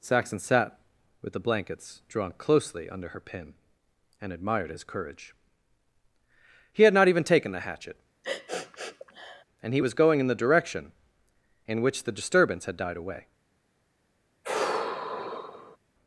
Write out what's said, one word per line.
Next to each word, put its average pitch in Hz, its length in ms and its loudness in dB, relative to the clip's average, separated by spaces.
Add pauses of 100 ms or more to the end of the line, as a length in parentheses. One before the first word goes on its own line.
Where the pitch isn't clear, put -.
Saxon 117 380 -2
sat 120 400 0 (420)
with - 120 -10
the - 60 -8
blankets 101 680 -6
drawn 98 240 -6
closely 87 580 0
under 90 200 -12
her - 100 -14
pin, 80 340 -14 (680)
and 98 140 -10
admired 92 380 -4
his 78 120 -14
courage. - 520 -12 (1400)
He 208 100 8
had 214 100 10
not 196 140 8
even 170 160 4
taken 143 280 4
the 92 80 -6
hatchet, - 380 -12 (1600)
and 110 100 -6
he 139 100 2
was 123 140 0
going 156 240 6
in 127 100 2
the 120 60 2
direction 117 580 0 (760)
in 113 160 -2
which 127 220 -2
the 117 80 -4
disturbance 101 520 0
had 90 120 -8
died 87 200 -6
away. 85 300 -12 (2750)